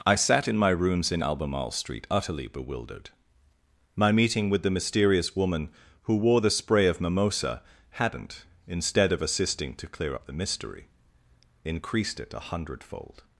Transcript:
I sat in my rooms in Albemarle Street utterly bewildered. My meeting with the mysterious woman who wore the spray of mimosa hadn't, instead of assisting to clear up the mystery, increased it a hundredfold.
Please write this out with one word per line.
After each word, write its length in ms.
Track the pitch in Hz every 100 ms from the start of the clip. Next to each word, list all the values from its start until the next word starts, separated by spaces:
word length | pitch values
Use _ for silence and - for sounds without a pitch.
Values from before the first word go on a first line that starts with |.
I 100 | 98
sat 320 | 101 - 131 123
in 100 | 110
my 120 | 98
rooms 420 | 87 92 90 85
in 100 | 85
Albemarle 520 | 71 76 73 69 60
Street 360 | - - 58 -
utterly 380 | 101 - 78 60
bewildered. 640 | 69 64 64 58 - - _ _ _ _ _ _ _ _ -
My 140 | 104
meeting 380 | 107 113 113 101
with 140 | 98
the 80 | 95
mysterious 640 | 95 - 110 101 92 82
woman 340 | 95 92 82 73 _ - _
who 120 | -
wore 260 | 107 117 120
the 100 | 107
spray 360 | - - 107 92
of 140 | 82
mimosa 600 | 87 92 101 - 65 58 _ _ _
hadn't, 540 | - 117 - - - - _ -
instead 440 | 87 - 104 95
of 100 | 87
assisting 540 | 80 - 92 - 69
to 120 | - 78
clear 280 | - 78
up 140 | 64 -
the 60 |
mystery, 560 | 71 101 - 53 50 - _ _ _ _ _ _ _
increased 560 | - 82 - 113 98 -
it 140 | -
a 60 | -
hundredfold. 840 | - 87 78 65 - - - - _